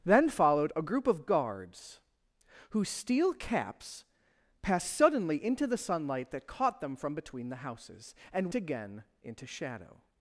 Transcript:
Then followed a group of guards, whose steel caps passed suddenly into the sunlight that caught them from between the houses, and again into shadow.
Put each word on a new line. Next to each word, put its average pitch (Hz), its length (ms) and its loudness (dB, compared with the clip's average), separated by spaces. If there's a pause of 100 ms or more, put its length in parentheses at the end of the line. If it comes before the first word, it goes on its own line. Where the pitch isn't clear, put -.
Then 240 260 6
followed 147 460 4
a 160 60 0
group 202 260 0
of 165 200 2
guards, 107 760 -2 (720)
whose 208 180 0
steel 320 440 2
caps - 720 -6 (560)
passed 180 320 0
suddenly 220 500 4
into 262 240 0
the 233 100 0
sunlight 139 540 -4
that 135 160 -10
caught - 340 -2
them 139 140 -6
from 147 200 -4
between 127 340 -8
the 127 80 -8
houses, 113 580 -12 (160)
and 185 220 -2
again 113 500 -4 (180)
into 120 240 -12
shadow. 123 560 -10 (180)